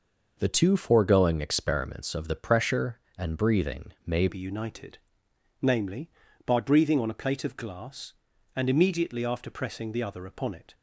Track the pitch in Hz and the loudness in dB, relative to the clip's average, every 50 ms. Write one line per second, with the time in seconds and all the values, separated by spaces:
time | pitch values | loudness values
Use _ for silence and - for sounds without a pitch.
0 | _ _ _ _ _ _ _ _ 101 - - - 165 185 196 180 - - 120 113 | _ _ _ _ _ _ _ _ -2 0 2 4 4 4 2 0 2 4 4 4
1 | 101 95 101 95 92 85 82 78 73 - - - - - 73 71 65 - 69 - | 6 6 6 6 6 4 2 0 -2 -2 -4 -2 0 0 -2 -2 -2 -6 -10 -10
2 | - - - 80 80 78 80 - - - 120 113 - - 131 127 127 123 120 _ | -10 -6 -6 -6 -4 -4 -6 -8 2 2 2 2 2 0 -2 -2 -2 -4 -8 _
3 | _ _ _ - 90 80 80 78 107 113 113 98 78 71 - - - - - _ | _ _ _ -6 -4 -4 -2 0 2 2 2 2 0 -2 -6 -8 -12 -16 -20 _
4 | _ 85 82 82 92 90 - 92 92 95 98 107 113 113 - - - - - - | _ -2 2 2 2 2 0 -4 -8 -6 -6 -6 -6 -8 -10 -12 -18 -18 -18 -20
5 | _ _ _ _ _ _ _ _ _ _ _ _ - 131 127 117 104 92 95 120 | _ _ _ _ _ _ _ _ _ _ _ _ 0 2 2 2 0 -4 -6 -10
6 | 165 _ _ _ _ _ _ _ _ - 123 120 104 131 143 156 160 139 156 135 | -10 _ _ _ _ _ _ _ _ 0 0 0 4 4 4 4 6 4 2 0
7 | 117 113 117 - - 135 139 135 - 135 - - 123 104 90 90 107 139 - - | 0 -2 -6 -4 -4 -4 -4 -2 -4 -8 -8 -8 -10 -10 -10 -12 -14 -14 -14 -16
8 | - - _ _ _ _ _ _ _ _ _ 135 127 127 131 147 180 190 170 165 | -16 -18 _ _ _ _ _ _ _ _ _ -2 0 2 6 6 4 4 4 -2
9 | 165 - - 120 120 120 123 - - 113 _ - 135 113 - - 117 110 107 117 | -4 -4 -4 -4 -4 -4 -4 -6 -8 -14 _ -6 -6 -6 -6 -8 -8 -6 -4 -4
10 | 117 101 - 92 90 92 _ - 135 120 90 82 - - - _ | -4 -4 -6 -10 -14 -12 _ -6 -6 -6 -6 -8 -16 -20 -20 _